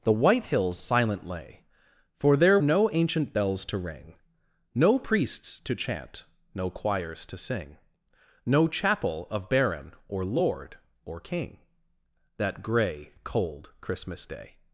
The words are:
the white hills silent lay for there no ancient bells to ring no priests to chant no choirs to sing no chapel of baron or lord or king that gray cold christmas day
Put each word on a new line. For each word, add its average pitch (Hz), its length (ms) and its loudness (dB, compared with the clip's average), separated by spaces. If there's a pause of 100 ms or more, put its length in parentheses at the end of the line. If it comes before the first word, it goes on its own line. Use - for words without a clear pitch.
the 110 100 4
white 170 320 4
hills 92 340 0
silent 113 480 0
lay 87 360 -10 (540)
for 143 180 6
there 185 260 6
no 175 300 4
ancient 160 420 0
bells 98 320 0
to 104 120 -4
ring 80 400 -10 (560)
no 185 240 4
priests - 600 -2
to - 160 -4
chant - 480 -8 (300)
no 92 160 -4
choirs 90 560 -4
to - 120 -12
sing 78 400 -6 (680)
no 147 220 4
chapel 107 600 -2
of 98 200 -6
baron 87 440 0 (140)
or 95 160 -4
lord 101 540 -2 (260)
or 82 160 -10
king - 440 -8 (760)
that 98 240 -2
gray 95 520 -2 (100)
cold 78 480 -4 (100)
christmas - 440 -6
day 60 340 -14 (140)